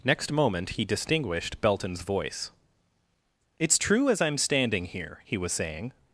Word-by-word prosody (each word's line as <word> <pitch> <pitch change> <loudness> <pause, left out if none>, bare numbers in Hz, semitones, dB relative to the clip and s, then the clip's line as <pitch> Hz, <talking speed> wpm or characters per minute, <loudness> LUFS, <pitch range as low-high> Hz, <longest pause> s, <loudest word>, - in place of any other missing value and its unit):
Next 145 +4 +1
moment 115 - +1
he 115 - -2
distinguished 110 - -2
Belton's 100 -4 0
voice. 100 +2 -4 1.1
"It's 165 0 +6
true 250 +7 +3
as 220 -7 +2
I'm 155 -4 +1
standing 125 -9 +2
here," 80 -5 -11
he - - -4
was 90 -4 -4
saying. 85 +12 -4
110 Hz, 145 wpm, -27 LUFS, 90-150 Hz, 1.1 s, It's